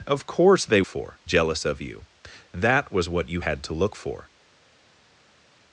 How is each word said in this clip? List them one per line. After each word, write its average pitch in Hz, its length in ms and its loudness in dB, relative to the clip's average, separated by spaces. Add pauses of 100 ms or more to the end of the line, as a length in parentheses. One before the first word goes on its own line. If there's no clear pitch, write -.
Of 139 180 -2
course 180 400 4
they 104 200 4
for - 380 -10
jealous 80 400 0
of 73 160 -2
you. 58 260 -14 (460)
That 123 400 0
was 90 160 0
what 85 200 -2
you 85 140 -4
had 76 240 -4
to 82 100 -8
look 82 220 -2
for. - 340 -12 (1400)